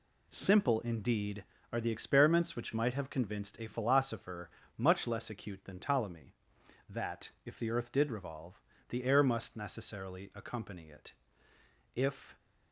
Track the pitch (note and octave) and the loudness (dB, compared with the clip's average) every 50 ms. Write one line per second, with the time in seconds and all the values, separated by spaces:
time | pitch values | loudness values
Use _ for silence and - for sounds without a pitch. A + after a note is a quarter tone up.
0 | _ _ _ _ _ _ - - - - G#3 G#3 - - A2+ A2 - A#2 A#2 A2 | _ _ _ _ _ _ -6 -2 4 6 6 6 6 4 2 2 2 0 -2 0
1 | G2 A#2+ A#2 G#2+ G#2 G2+ G2+ - - _ _ _ _ _ - A#2+ A2 A#2 A2+ - | 2 2 2 2 0 -2 -4 -6 -10 _ _ _ _ _ -4 -2 0 0 0 0
2 | - - C#3+ C#3 D3 D#3 E3 E3+ E3+ - - A#2+ G#2+ - - A2 A2+ B2 B2 C#3 | 0 4 6 6 8 8 6 4 2 0 -4 -6 -6 -4 -2 0 0 0 0 -2
3 | C#3 - - C#3 A#2+ G2 G#2+ G#2 G2+ - - - A2+ G#2+ - A#2+ G#2 A#2 C3 C3+ | -4 -2 0 -2 0 0 -2 -4 -4 -6 -8 -8 -10 -6 -4 -2 2 4 4 4
4 | B2+ - A2+ G2+ - - F2+ F2 F2 - - - - _ _ - A#2 D3+ F#3 - | 4 2 -6 -8 -8 -8 -8 -8 -8 -12 -16 -20 -20 _ _ 2 4 4 4 4
5 | - A#2+ A#2 A2 - - G#2+ - - G#2 G2 F#2 _ - F#2 F#2 - - C#3+ C3+ | 0 -2 -2 -2 -4 -6 -8 -8 -8 -10 -10 -10 _ -12 -10 -8 -2 0 0 0
6 | A2 F#2+ E2+ D#2+ C#2 - _ _ _ _ _ _ _ - - - _ - F#2+ A#2+ | 0 -2 -8 -12 -14 -20 _ _ _ _ _ _ _ -20 -20 -20 _ -8 -4 -4
7 | G#2 F2+ F2 - - - _ _ _ A#2 - - A#2 A2 A2+ A#2+ A#2+ - - C3+ | -2 -2 -4 -6 -10 -12 _ _ _ -12 -8 -4 -2 0 0 0 0 0 0 0
8 | D3 D3 A#2+ G2+ F2+ E2+ D#2 D#2 D#2+ F2+ G2 - _ _ _ _ _ _ - B2 | 2 2 -2 -6 -6 -8 -10 -10 -12 -14 -16 -18 _ _ _ _ _ _ -6 -2
9 | A2+ C3 C#3 C#3+ C#3+ C3 A#2+ A2+ - - - A2+ G#2+ G2 - - G2+ - G#2+ G2 | 2 4 6 6 6 6 2 2 -2 -4 -4 -6 -4 -4 -4 -4 -4 -6 -6 -6
10 | F#2+ F#2+ F#2 F#2 G2 G2 - G#2 - - - A#2 G#2+ - G2 F2 D#2+ D#2 D2 - | -6 -6 -8 -8 -10 -10 -12 -14 -10 -6 -6 -6 -4 -6 -10 -12 -12 -14 -18 -14
11 | _ - - _ _ _ _ _ _ _ _ _ _ _ _ _ _ _ _ A#2+ | _ -16 -18 _ _ _ _ _ _ _ _ _ _ _ _ _ _ _ _ 0
12 | C3 C#3 - - - - - _ _ _ _ _ _ _ | 0 0 0 -4 -16 -18 -20 _ _ _ _ _ _ _